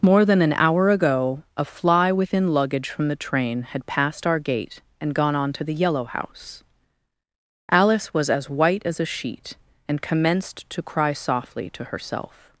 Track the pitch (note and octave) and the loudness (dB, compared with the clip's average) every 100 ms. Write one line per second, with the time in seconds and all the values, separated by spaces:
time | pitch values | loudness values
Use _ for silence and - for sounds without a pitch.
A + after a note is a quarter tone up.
0 | F#3+ G3 G#3 G3 D#3+ - C#3 E3+ F#3+ G3+ | 8 6 6 4 4 4 4 4 4 4
1 | D#3 C3 C3 C3+ - - D3 - E3+ E3+ | 2 2 0 -4 -8 -6 -6 0 2 4
2 | F#3 F#3+ F#3+ F#3+ F#3 D3 C#3 C#3 C3 - | 4 0 0 0 2 2 0 -2 -4 -4
3 | D3+ D3 - C3+ B2 A#2+ B2 C#3+ - - | -2 -4 -4 -2 -2 -4 -6 -8 -4 -2
4 | C#3+ - E3+ D#3+ D3 A#2+ - - _ _ | -2 -2 -2 -2 -2 -4 -4 -14 _ _
5 | D3+ C#3+ D3 D3 C#3+ C3+ D3+ D#3 F3 D3 | -4 0 0 0 -2 -4 -6 -2 0 0
6 | A#2 - - - - - _ _ _ _ | -4 -8 -8 -14 -20 -20 _ _ _ _
7 | _ _ _ _ _ _ - F3+ G3+ A3 | _ _ _ _ _ _ 0 4 4 2
8 | - D#3 C#3+ C3+ C3+ C#3 D#3+ G3 - E3 | -2 -2 0 -2 -2 0 0 2 -4 -4
9 | D#3+ - B2 - - - _ _ - D3 | -6 -6 -8 -10 -16 -18 _ _ -6 -6
10 | - D#3+ D#3+ F3+ - - - - - - | -2 0 2 0 -4 -16 -12 -12 -6 -2
11 | D3+ D3 - B2 A#2 - F#2+ - - - | -2 -2 -4 -4 -4 -10 -10 -12 -10 -10
12 | - A2+ - - _ _ | -8 -8 -8 -18 _ _